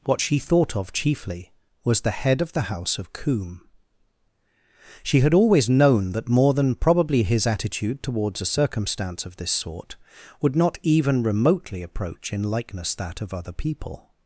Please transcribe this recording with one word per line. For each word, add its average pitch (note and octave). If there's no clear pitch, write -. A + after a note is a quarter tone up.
What -
she C#3+
thought E3+
of F#2+
chiefly F#2
was A#2
the G#2+
Head C3
of E3
the D3
House F2+
of F#2
Coombe. F#2+
She -
had D3+
always F3
known B2+
that A2
more B2+
than C3+
probably D3+
his A2+
attitude A2
towards G#2+
a F#2+
circumstance G2+
of F2+
this -
sort -
would C3+
not E3+
even C#3
remotely A2
approach -
in G2+
likeness G#2
that F2
of G2
other F2
people. -